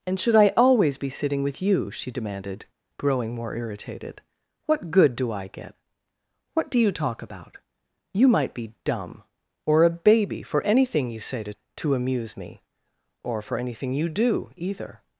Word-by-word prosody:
"And 185 Hz, +1 st, -1 dB
should 230 Hz, +4 st, +3 dB
I 210 Hz, -2 st, +7 dB
always 235 Hz, -, +5 dB
be 140 Hz, -, -4 dB
sitting 140 Hz, 0 st, -2 dB
with 140 Hz, +2 st, -4 dB
you?" 195 Hz, -1 st, +1 dB
she -, -, -6 dB
demanded, 100 Hz, -5 st, -7 dB, 0.3 s
growing 125 Hz, -5 st, -1 dB
more 115 Hz, -2 st, -6 dB
irritated. 110 Hz, -3 st, -8 dB, 0.5 s
"What 300 Hz, -, 0 dB
good 155 Hz, -8 st, +6 dB
do 125 Hz, -2 st, -2 dB
I 100 Hz, -3 st, -6 dB
get? -, -, -14 dB, 0.8 s
What 320 Hz, -, -1 dB
do 245 Hz, -, +2 dB
you 220 Hz, -3 st, +4 dB
talk 150 Hz, -9 st, -4 dB
about? -, -, -14 dB, 0.6 s
You 250 Hz, +7 st, +6 dB
might 155 Hz, -, +3 dB
be 115 Hz, -2 st, -9 dB
dumb, -, -, -4 dB, 0.4 s
or 155 Hz, +1 st, +5 dB
a 170 Hz, -, +6 dB
baby, 210 Hz, +5 st, +3 dB
for -, -, -1 dB
anything 210 Hz, -, +2 dB
you 110 Hz, -1 st, -8 dB
say 120 Hz, 0 st, -5 dB
to 105 Hz, 0 st, -8 dB, 0.2 s
to 145 Hz, -3 st, 0 dB
amuse 125 Hz, -3 st, -3 dB
me, -, -, -12 dB, 0.6 s
or 115 Hz, -3 st, -3 dB
for 105 Hz, -, -5 dB
anything 125 Hz, +1 st, -4 dB
you 160 Hz, +4 st, -1 dB
do, 225 Hz, +6 st, 0 dB
either!" 185 Hz, +3 st, -7 dB
140 Hz, 175 wpm, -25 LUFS, 120-195 Hz, 0.8 s, I